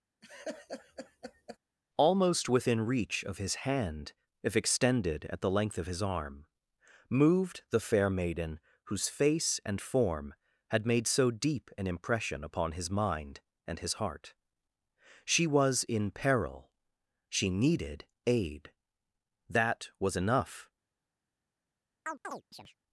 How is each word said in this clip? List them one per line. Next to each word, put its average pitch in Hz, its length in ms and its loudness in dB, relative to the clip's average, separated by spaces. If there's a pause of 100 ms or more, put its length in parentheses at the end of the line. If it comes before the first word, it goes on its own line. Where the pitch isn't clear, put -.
(2000)
Almost 175 520 4
within 117 380 4
reach 123 380 -2
of - 120 -8
his 95 200 -4
hand, 90 560 -4 (300)
if 110 140 0
extended 101 720 2
at 90 140 -8
the 98 100 2
length 101 260 2
of 87 100 -4
his 90 140 -6
arm, 76 460 -4 (640)
moved 175 640 2
the 113 100 4
fair 101 280 4
maiden 85 500 -2 (260)
whose - 240 -4
face 151 540 0
and 98 180 -4
form 80 520 -2 (380)
had 110 160 0
made 117 200 2
so 127 240 2
deep 123 460 -4
an 98 100 -4
impression 87 560 -4
upon 80 300 -2
his 82 160 -6
mind 82 520 -2 (260)
and 85 140 -6
his 87 140 -4
heart. 85 380 -8 (920)
She 170 200 2
was 139 380 4
in 104 260 0
peril. 85 600 0 (580)
She 98 220 0
needed 92 560 0 (180)
aid. 92 480 -2 (760)
That 113 500 0
was 95 180 0
enough! 110 540 0 (2250)